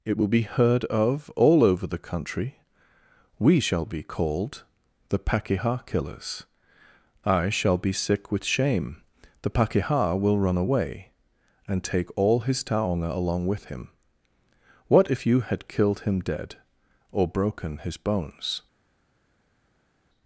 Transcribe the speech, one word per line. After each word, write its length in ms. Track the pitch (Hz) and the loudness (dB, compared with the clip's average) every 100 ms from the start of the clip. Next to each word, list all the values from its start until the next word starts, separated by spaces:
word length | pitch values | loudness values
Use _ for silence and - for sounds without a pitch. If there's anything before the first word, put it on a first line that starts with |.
It 140 | - | -4
will 140 | 104 104 | -2 2
be 140 | 117 | 0
heard 420 | 110 - 120 123 | 0 2 2 2
of 440 | - 110 110 143 - | 0 0 0 -2 -8
all 320 | - 123 165 | 2 6 8
over 220 | 110 92 | 6 4
the 120 | 92 87 | -2 -6
country; 600 | - 87 - - 117 - _ _ _ _ _ _ _ _ | -6 -8 -6 -6 -6 -8 _ _ _ _ _ _ _ _
we 220 | 113 175 | 4 4
shall 260 | - 87 | 2 -2
be 160 | 82 80 | -4 -8
called 600 | - - 80 78 113 - - _ _ _ _ | -8 -4 -2 -2 -6 -10 -20 _ _ _ _
the 100 | 101 | -2
'pakeha 640 | - 113 - 98 117 123 | 0 -2 -2 -2 -2 -4
killers;' 600 | - - - - - - - _ _ _ - _ _ _ | -4 -4 -4 -10 -14 -14 -16 _ _ _ -20 _ _ _
I 240 | 104 92 90 | 0 0 0
shall 280 | - 104 90 | 0 2 2
be 140 | 98 | 0
sick 400 | 95 - 101 - | -2 -2 -2 0
with 140 | 101 | -4
shame; 580 | - - 139 107 65 76 _ _ - _ | -2 -2 0 0 -4 -10 _ _ -20 _
the 80 | 101 | -4
pakeha 640 | - 110 101 - 147 87 95 | 0 2 0 0 0 0 2
will 200 | 101 104 | 2 2
run 180 | 95 90 | 2 0
away, 540 | 95 135 76 78 - _ _ _ _ _ - | 0 0 -2 -8 -16 _ _ _ _ _ -4
and 160 | 95 | -4
take 260 | - 92 87 - | -2 -2 -2 0
all 220 | 101 120 | 2 2
his 220 | 117 131 | 0 -6
taonga 500 | - 110 92 87 85 | -2 -2 -2 -2 -2
along 340 | 90 87 87 90 | -2 -2 -2 -2
with 180 | 98 | -4
him: 240 | - 65 57 _ _ _ _ _ _ _ _ _ _ | -8 -14 -14 _ _ _ _ _ _ _ _ _ _
what 240 | 151 190 | 4 6
if 140 | 131 | 0
you 160 | - 127 | 2 2
had 260 | 113 92 - | 2 -6 -4
killed 340 | - 104 101 | 0 0 2
him 200 | - 95 | -2 -2
dead, 340 | - 78 - - _ _ _ _ _ | -2 -6 -8 -16 _ _ _ _ _
or 160 | 104 87 | -2 0
broken 520 | 95 104 - 82 73 | 0 -2 -2 -8 -6
his 180 | 87 - | -8 -4
bones? 640 | 101 104 73 - - - _ _ _ _ _ _ _ _ _ _ _ _ _ _ _ _ | -2 -2 -4 -10 -10 -10 _ _ _ _ _ _ _ _ _ _ _ _ _ _ _ _